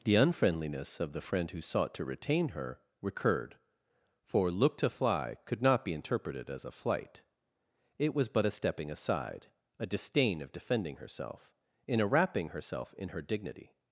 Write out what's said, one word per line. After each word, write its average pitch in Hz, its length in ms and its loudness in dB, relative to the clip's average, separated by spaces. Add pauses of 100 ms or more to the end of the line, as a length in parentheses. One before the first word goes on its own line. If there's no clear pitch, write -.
The 104 120 6
unfriendliness 82 840 2
of 78 140 -2
the 73 80 -4
friend 87 300 -2
who 85 100 -6
sought - 340 0
to 85 100 -4
retain 143 440 -2
her 67 320 -8 (200)
recurred. 90 560 -2 (680)
For 95 260 2
look 104 300 2
to 131 100 2
fly 80 460 0 (100)
could 113 160 -4
not 127 240 4
be 92 80 -2
interpreted 73 560 -4
as 67 160 -8
a 64 60 -8
flight. - 520 -4 (760)
It 147 160 0
was 135 120 2
but 107 180 2
a 104 60 4
stepping 82 400 -2
aside, 65 580 -4 (300)
a 113 80 -4
disdain 101 540 0
of 69 140 -10
defending 87 440 -2
herself, - 560 -12 (360)
in 117 120 2
a 104 60 4
wrapping 110 440 2
herself - 440 -8
in 95 140 -8
her 82 140 -6
dignity. 101 520 -6 (180)